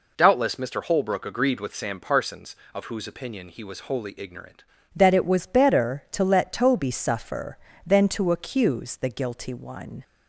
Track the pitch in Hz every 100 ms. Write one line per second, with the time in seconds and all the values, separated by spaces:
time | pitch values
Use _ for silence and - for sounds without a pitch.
0 | _ - 175 139 113 - 127 110 - 165
1 | 110 98 104 101 135 113 104 - 107 95
2 | - 139 - 87 87 - - 101 - 113
3 | 104 - 123 104 90 98 101 95 - 131
4 | 104 - 98 90 87 _ _ _ _ 165
5 | 190 185 170 185 - - 277 156 117 139
6 | _ - 190 190 - - 254 233 135 -
7 | - 117 - 120 - - - - - 202
8 | 202 - 185 170 - 269 214 117 113 -
9 | 131 113 127 117 - 123 123 127 - 117
10 | - _